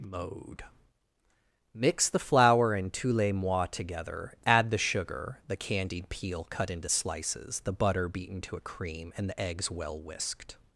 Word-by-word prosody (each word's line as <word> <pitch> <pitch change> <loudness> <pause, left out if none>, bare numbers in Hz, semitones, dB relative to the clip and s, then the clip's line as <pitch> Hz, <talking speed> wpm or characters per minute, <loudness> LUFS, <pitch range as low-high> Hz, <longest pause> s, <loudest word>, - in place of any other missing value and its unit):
Mode. 90 -6 -10 1.1
Mix 140 +10 +4
the 190 - +1
flour 120 -6 +7
and 95 -2 -3
tous 125 -2 0
les 105 -3 +3
mois 95 -2 0
together; 85 -2 -8
add 115 -1 +7
the 110 - +2
sugar, - - -2
the - - -3
candied 95 -3 -4
peel 90 -4 -6
cut 90 - -4
into 85 -3 -7
slices, - - -1
the 100 - -3
butter 95 -3 +1
beaten 90 0 -9
to - - -8
a - - -9
cream, 80 -1 -10
and 100 -2 -4
the 95 - -8
eggs 95 0 -2
well 80 -3 -7
whisked. 80 0 -6
95 Hz, 160 wpm, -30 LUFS, 90-110 Hz, 1.1 s, flour